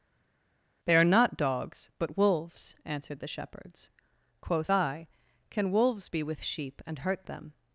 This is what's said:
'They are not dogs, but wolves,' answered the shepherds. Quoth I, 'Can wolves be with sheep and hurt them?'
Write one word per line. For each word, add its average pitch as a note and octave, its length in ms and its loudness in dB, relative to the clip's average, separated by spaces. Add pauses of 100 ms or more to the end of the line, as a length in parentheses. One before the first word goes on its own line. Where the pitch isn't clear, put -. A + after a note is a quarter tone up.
(840)
'They E3+ 120 4
are E3 80 8
not G3 320 6
dogs, C3 600 -2
but - 180 -4
wolves,' F3 680 0
answered D3 340 -8
the - 80 -10
shepherds. - 600 -12 (520)
Quoth E3 320 0
I, E3 380 0 (420)
'Can G3 220 -2
wolves A3 380 2
be D#3+ 140 -2
with D3+ 220 -4
sheep - 420 -8
and D3+ 140 -8
hurt F#3 260 -2
them?' D3+ 280 -12 (200)